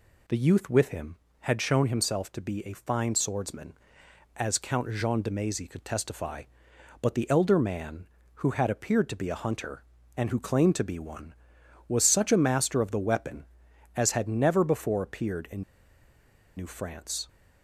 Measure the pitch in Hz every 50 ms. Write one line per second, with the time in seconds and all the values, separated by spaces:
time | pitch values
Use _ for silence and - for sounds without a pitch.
0 | _ _ _ _ _ - 123 117 123 156 190 196 - - 120 131 143 - - 85
1 | 76 78 82 _ _ _ _ _ - - 123 117 - - 139 135 139 127 123 113
2 | - - 110 98 95 - - - 90 107 104 101 - 101 98 - _ - 120 117
3 | 117 117 110 - - - 98 101 98 - - - 76 78 - _ _ _ _ -
4 | - - - - - _ _ - 117 110 98 - - - 139 123 117 110 110 104
5 | 117 113 117 113 104 104 98 101 107 107 104 - 90 - - - _ - 113 107
6 | - - - - - 78 73 71 - _ _ _ _ - - - - - - -
7 | - 120 - 120 113 - 139 160 185 180 202 175 120 101 90 82 78 78 78 82
8 | 90 _ _ _ _ _ _ - - 139 - - 131 110 104 - - - 214 233
9 | 175 - 113 95 98 87 85 - - - 90 - - 73 69 - _ _ _ _
10 | _ _ - - 120 110 127 117 - - 131 131 156 185 170 - 113 92 90 82
11 | 80 80 76 76 76 82 - _ - _ _ - - - - - - - 120 117
12 | - - - 196 208 - 240 190 147 131 131 135 131 - - 127 113 98 113 104
13 | 95 107 110 110 - - - 71 - - - _ _ _ _ _ - - _ -
14 | 120 - - 120 107 110 110 113 135 160 170 190 180 156 156 - - 117 107 101
15 | 95 - - - 120 107 92 85 80 - - 98 95 _ _ _ - _ - _
16 | _ - _ _ _ _ _ _ _ _ _ 95 90 85 - - 98 85 80 80
17 | - - - - - - _ _ _ _ _ _